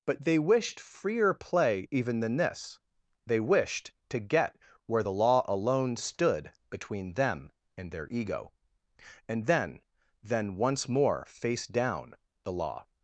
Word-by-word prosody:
But 140 - -2
they 165 -1 +5
wished 220 +9 +3
freer 205 0 +1
play 100 - +1
even 125 -3 0
than 115 +3 0
this, - - -2 0.5
they 115 - +3
wished 110 - +2 0.2
to 125 - -2
get 100 -2 +1 0.3
where 115 -1 +2
the 100 -2 -2
Law 120 +6 +5
alone 125 +4 0
stood - - 0 0.2
between 95 -4 -8
them - - 0 0.2
and 90 -2 -11
their - - -8
ego 120 -4 -5 0.7
and 110 0 -3
then - - +1 0.4
then 105 -4 -2
once 130 +6 +1
more 135 +4 +2
face 120 0 -4
down 120 - -2 0.3
the - - -5
Law. - - -5
120 Hz, 145 wpm, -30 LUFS, 105-130 Hz, 0.7 s, they